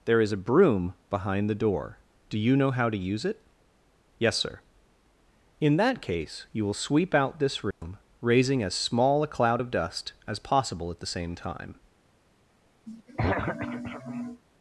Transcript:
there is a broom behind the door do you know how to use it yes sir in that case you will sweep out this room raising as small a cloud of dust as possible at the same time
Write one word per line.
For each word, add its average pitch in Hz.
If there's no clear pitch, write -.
there 117
is 107
a 107
broom 104
behind 101
the 107
door 87
do 110
you 120
know 135
how 123
to 110
use 98
it -
yes 113
sir -
in 151
that 247
case -
you 110
will 101
sweep 156
out 139
this 139
room 92
raising 123
as 90
small 135
a 151
cloud 120
of 123
dust -
as 104
possible 98
at 85
the -
same 87
time -